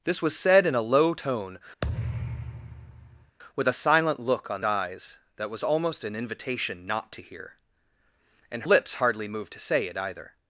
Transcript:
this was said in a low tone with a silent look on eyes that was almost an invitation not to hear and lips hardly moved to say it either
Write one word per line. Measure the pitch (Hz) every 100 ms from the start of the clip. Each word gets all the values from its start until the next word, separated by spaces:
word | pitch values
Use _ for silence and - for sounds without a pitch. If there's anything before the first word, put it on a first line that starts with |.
this | - 175
was | 160 -
said | 185 190
in | 185
a | 127
low | 110 135 165
tone | 160 143 120 95 92 - - - - - - - - - - - - - - - - _ _ -
with | - 131
a |
silent | - 151 160 160 143
look | 120 120 -
on | 101
eyes | 107 101 90 92 - - _ -
that | 107
was | 110
almost | 120 156 165 -
an | 110
invitation | 107 117 107 - 123 - 90 90
not | 110 -
to | -
hear | 87 85 - _ _ _ _ _ _ _ _ _ _
and | 117
lips | 143 202 -
hardly | - 123 110 104
moved | 107 98
to | -
say | - 156 95
it | 90
either | 95 87 - _